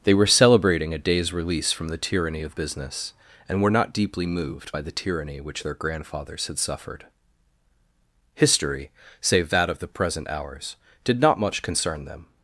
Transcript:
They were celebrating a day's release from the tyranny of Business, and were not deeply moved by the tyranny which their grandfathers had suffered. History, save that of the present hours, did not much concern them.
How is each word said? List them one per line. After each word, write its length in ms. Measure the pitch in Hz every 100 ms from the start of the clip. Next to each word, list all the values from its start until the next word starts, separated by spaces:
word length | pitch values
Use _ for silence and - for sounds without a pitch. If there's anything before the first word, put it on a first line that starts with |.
They 100 | -
were 140 | 98 101
celebrating 640 | - 123 117 98 82 78
a 40 | 80
day's 340 | 90 87 82
release 400 | 85 85 80 -
from 180 | - 80
the 80 | 82
tyranny 440 | - 98 82 78
of 160 | 78 -
Business, 580 | 78 - 69 - - _ _ - -
and 140 | 95
were 80 | 104
not 240 | 110 -
deeply 320 | - 101 - 87
moved 480 | 87 76 - -
by 120 | 76
the 100 | 76
tyranny 480 | - 95 82 76 71
which 240 | 73 71
their 120 | 76
grandfathers 720 | 73 80 80 73 76 67 - -
had 120 | 78
suffered. 460 | - 69 - - - _ _ _ _ _ _ _ _ _ _ _ _
History, 580 | - 147 - 73 69 69 _ - -
save 280 | - 95 80
that 180 | 92 87
of 100 | 82
the 80 | 85
present 400 | - 90 80 71
hours, 480 | 76 71 69 - - _ _
did 180 | - 123
not 180 | - -
much 220 | 104 -
concern 440 | - 87 87 78
them. 200 | 69 - 87 _